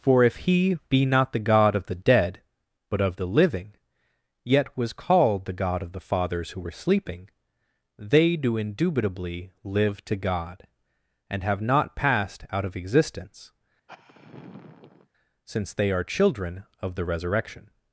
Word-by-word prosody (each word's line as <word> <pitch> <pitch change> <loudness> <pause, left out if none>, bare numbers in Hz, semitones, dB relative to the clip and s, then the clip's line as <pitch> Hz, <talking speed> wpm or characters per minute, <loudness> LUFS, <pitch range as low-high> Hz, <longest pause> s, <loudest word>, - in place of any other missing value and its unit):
For 130 -2 +6
if 120 -1 +4
He 180 -1 +2
be 135 0 +4
not 130 0 +3
the - - -2
God 110 -1 +5
of 100 -3 -2
the - - -6
dead, 90 +1 +3 0.5
but 100 - -1
of 95 -1 -1
the 90 - -4
living, 105 - +2 0.7
yet 140 +2 +2
was 115 -3 -3
called 130 - +3
the - - -6
God 90 0 -3
of 85 - -10
the 95 - -10
fathers 90 -1 -3
who 95 - -10
were 85 -1 -9
sleeping, 95 - -2 0.7
they 160 +11 +4
do 125 -7 -1
indubitably 100 - -3
live 100 +1 -1
to 110 - -2
God, 90 -3 -5 0.6
and 100 -1 -5
have 100 0 -1
not 135 +7 +1
passed 115 -8 0
out 100 +1 -3
of 95 - -8
existence, 100 - -1 1.9
since 105 -6 -6
they 100 -1 0
are 90 -2 -1
children 95 - -1
of 95 -1 -6
the 90 -1 -4
resurrection. 85 0 -4
100 Hz, 150 wpm, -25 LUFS, 90-130 Hz, 1.9 s, For